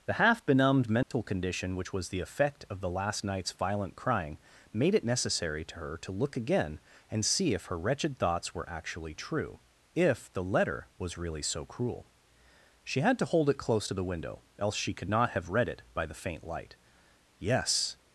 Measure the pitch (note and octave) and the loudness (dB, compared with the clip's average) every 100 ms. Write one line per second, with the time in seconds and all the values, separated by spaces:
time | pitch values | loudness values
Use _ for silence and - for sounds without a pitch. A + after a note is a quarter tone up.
0 | - G2 G#3 A3+ - C3+ C3+ C3+ A2+ A2+ | -2 4 4 4 6 6 8 6 4 2
1 | C3+ B2 - F#2+ F2+ - F#2 F#2 F2+ G2 | 2 -2 0 0 0 -2 -2 -4 -2 -4
2 | E2+ F#2 D#2 - C#3+ - - F#2+ F#2+ F2+ | -2 -4 -4 0 0 0 -12 -6 -4 -2
3 | G2+ - G2+ F#2+ F2+ - F2+ G2+ G2 - | -2 -2 -2 -2 -4 -2 -2 0 -4 -4
4 | - A2 D2+ D#2 - - - G#2+ D#3 G#3+ | 0 0 -2 -10 -14 -20 -8 0 4 4
5 | A#2 A#2+ G#2+ - E2 D#2 D#2+ E2 D2 D#2+ | 2 0 0 0 -2 -4 -6 -8 -8 -8
6 | - F#2+ C#3+ C#3 A2+ F#3 D#2+ D2+ _ - | -8 -4 -2 -2 0 0 0 -6 _ -20
7 | _ G#2+ G#2+ - F#3 F#2 - F2 F#2+ C#3+ | _ -2 0 2 2 0 -2 -2 0 0
8 | D#3+ C3 F2+ F2 - F2 - E2 - F2 | -2 0 0 0 -4 -8 -8 -8 -8 -8
9 | D#2+ D#2 - D#3 D#2 - _ _ _ D#3 | -8 -10 -6 -4 -4 -8 _ _ _ 2
10 | F3 A#2+ - - F#2 B2+ G3 C2 - _ | 2 2 -4 -6 0 2 2 -2 -10 _
11 | F2+ E2+ E2+ D#2 - E2+ C#2+ - B2 F2 | -6 -4 -6 -4 -4 -6 -8 -4 -4 -4
12 | - _ _ _ - - _ _ - C3 | -12 _ _ _ -20 -20 _ _ -4 2
13 | F#3+ B3+ D3+ E3+ C#3+ C3+ - A2 - G2 | 2 2 4 4 4 2 2 2 2 -2
14 | F#2 F2 C2 G#1+ _ - G#2 - - F#2+ | 0 -2 -6 -10 _ -2 -2 0 -4 -4
15 | F2+ A2 A#2+ - F2 G#2 A#2+ - - - | 0 2 2 0 0 0 0 -4 -8 -4
16 | D#2+ - F#2+ D2 E2 D#2 G1+ - _ _ | -4 -4 -6 -6 -8 -8 -10 -20 _ _
17 | _ _ _ _ F2+ A#2+ - - - - | _ _ _ _ 0 0 2 0 -2 -8
18 | _ | _